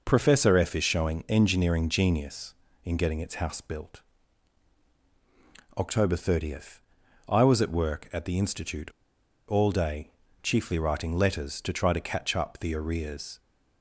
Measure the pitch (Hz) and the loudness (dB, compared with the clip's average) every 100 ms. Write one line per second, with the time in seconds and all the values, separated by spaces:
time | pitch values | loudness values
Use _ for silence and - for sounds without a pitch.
0 | - 123 151 139 110 92 85 82 - 87 | 2 4 6 6 6 6 4 0 0 0
1 | 80 80 - 110 104 92 87 82 82 - | 0 -2 0 4 4 4 2 2 0 2
2 | 92 80 71 - - _ _ _ - 85 | 2 0 -4 -14 -16 _ _ _ -6 -2
3 | 85 78 80 - 80 - - 78 78 - | -2 -2 -8 -6 -6 -8 -10 -10 -10 -20
4 | _ _ _ _ _ _ _ _ _ _ | _ _ _ _ _ _ _ _ _ _
5 | _ _ _ _ _ - _ - 92 117 | _ _ _ _ _ -20 _ -6 -2 0
6 | 101 87 - 82 76 69 - - _ _ | 2 0 0 0 -2 -8 -14 -20 _ _
7 | _ _ - 107 131 117 107 82 80 76 | _ _ -2 2 4 4 2 0 -2 -4
8 | - 85 80 90 101 - 82 80 - - | -8 -8 -4 -2 -2 -4 -8 -8 -12 -18
9 | _ _ _ _ - 104 104 95 78 76 | _ _ _ _ -4 0 2 0 -2 -6
10 | 76 _ _ _ - 117 - 85 78 76 | -12 _ _ _ -2 -2 0 -2 -2 -2
11 | 82 85 98 90 71 - - 85 92 82 | -2 0 0 0 -8 -8 -6 0 0 0
12 | - 92 - 95 78 - 85 78 78 82 | -4 -6 -4 -4 -6 -6 -6 -4 -4 -4
13 | 76 71 - - _ _ _ _ | -6 -10 -14 -16 _ _ _ _